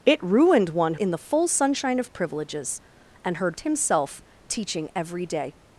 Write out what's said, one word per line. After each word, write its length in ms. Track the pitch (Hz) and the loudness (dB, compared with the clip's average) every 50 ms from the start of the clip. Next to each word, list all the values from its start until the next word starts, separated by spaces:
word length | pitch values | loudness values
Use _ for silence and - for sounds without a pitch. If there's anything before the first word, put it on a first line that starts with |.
| _ | _
It 180 | 262 302 - - | 4 4 4 2
ruined 460 | 175 190 247 320 359 349 240 190 170 | 2 4 6 6 6 6 6 4 2
one 260 | 156 170 165 160 165 | 0 0 0 0 0
in 140 | 151 214 190 | 0 -2 -2
the 80 | 170 | -2
full 300 | 165 - - 294 311 339 | -4 -4 -2 0 0 2
sunshine 520 | 339 - - 277 277 277 - - 262 254 254 | 2 0 0 0 0 0 -2 -2 -2 -2 -2
of 140 | 247 - _ | -4 -6 _
privileges, 680 | - 185 156 147 151 151 147 - 151 131 - - - - _ _ - _ _ - - - | -6 -6 -4 -4 -8 -8 -6 -8 -8 -8 -8 -10 -10 -14 _ _ -20 _ _ -20 -8 -6
and 120 | 185 180 | -6 -4
heard 240 | - 190 175 170 - | -2 -2 -4 -4 -4
Himself 600 | - 311 311 277 - - 190 160 139 - - - - _ _ _ _ | -4 -4 -2 -2 0 0 0 0 0 -2 -8 -18 -20 _ _ _ _
teaching 420 | - - 233 202 - - 170 156 - _ | -8 -8 -6 -6 -6 -6 -6 -6 -6 _
every 320 | 185 165 170 175 175 180 | -6 -6 -6 -6 -8 -6
day. 320 | 160 175 156 139 135 - _ _ _ _ | -4 -4 -6 -6 -6 -10 _ _ _ _